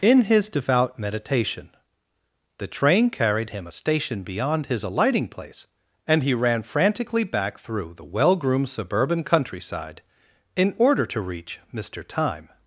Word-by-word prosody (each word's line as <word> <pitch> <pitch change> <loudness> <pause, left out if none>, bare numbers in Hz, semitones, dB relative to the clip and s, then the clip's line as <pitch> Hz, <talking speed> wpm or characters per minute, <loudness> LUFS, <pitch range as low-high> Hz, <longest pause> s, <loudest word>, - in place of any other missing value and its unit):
In 245 +5 +8
his 215 -1 +4
devout 130 -5 +1
meditation 110 +2 -2 0.9
the - - -6
train 195 +13 +4
carried 110 - 0
him 100 -4 -9
a 85 - -13
station 145 - -2
beyond 135 - -2
his 115 -5 -2
alighting 95 -2 +2
place, - - -13 0.4
and 155 -1 +4
he 135 -1 +2
ran 120 -1 +1
frantically 225 - +1
back 105 - -3
through 100 -7 -7
the - - -17
well 110 - +3
groomed 135 -4 0
suburban 130 - -1
countryside 130 - -2 0.5
in 190 +2 +2
order 260 +4 +5
to 110 - -4
reach 85 -3 -7
Mister - - -6
time. - - -3
130 Hz, 145 wpm, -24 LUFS, 105-170 Hz, 0.9 s, In